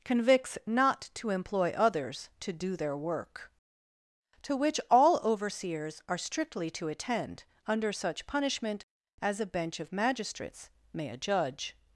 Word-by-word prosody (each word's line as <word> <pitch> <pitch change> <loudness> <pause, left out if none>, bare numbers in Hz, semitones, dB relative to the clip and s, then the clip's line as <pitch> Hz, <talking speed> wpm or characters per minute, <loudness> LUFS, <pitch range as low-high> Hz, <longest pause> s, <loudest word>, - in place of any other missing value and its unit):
Convicts 255 +1 +4
not 260 +5 +3
to 225 - -5
employ 185 -2 0
others 155 - +1
to 200 - -5
do 185 +2 -4
their 150 -4 -3
work: 160 +3 -6 0.9
to 285 - -2
which 295 +3 +2
all 290 +7 +9
overseers 190 -8 -2
are 180 - 0
strictly 200 - -3
to 165 - -5
attend, 220 +9 -4 0.2
under 215 -1 +1
such 180 -5 -3
punishment 255 -7 -1 0.4
as 205 +1 0
a 225 - 0
bench 170 -4 -4
of 160 -1 -9
magistrates 215 +2 -2 0.2
may - - -5
adjudge. 135 +1 -2
200 Hz, 135 wpm, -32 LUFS, 165-235 Hz, 0.9 s, all